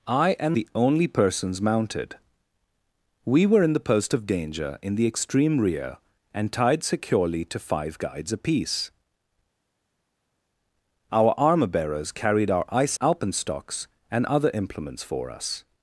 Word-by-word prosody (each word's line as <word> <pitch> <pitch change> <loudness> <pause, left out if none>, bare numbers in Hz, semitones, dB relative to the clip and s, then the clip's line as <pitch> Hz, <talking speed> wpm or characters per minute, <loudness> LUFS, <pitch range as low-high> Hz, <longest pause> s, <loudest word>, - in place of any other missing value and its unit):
I 135 +10 +3
and 155 +2 0
the 115 - 0
only 145 +9 +4
persons 95 - 0
mounted. 110 0 -1 1.1
We 145 - +5
were 205 -2 +6
in 155 -1 +3
the 150 - +1
post 105 +5 +1
of 115 -7 0
danger 80 -5 -4
in 100 +1 -3
the 115 +2 +2
extreme 140 +5 +2
rear, 95 -6 -2 0.3
and 105 0 -4
tied 125 +6 +2
securely 85 - 0
to - - -7
five 75 +1 -5
guides - - -7
apiece. - - -1 2.2
Our 110 +1 +5
armor 155 - +4
bearers 75 -3 -3
carried 105 -2 +1
our 90 - +2
ice 135 +3 +1
alpenstocks, 145 - -1 0.2
and 115 +2 0
other 150 +3 +2
implements 80 -10 -7
for 65 0 -6
us. - - -6
110 Hz, 135 wpm, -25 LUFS, 95-145 Hz, 2.2 s, were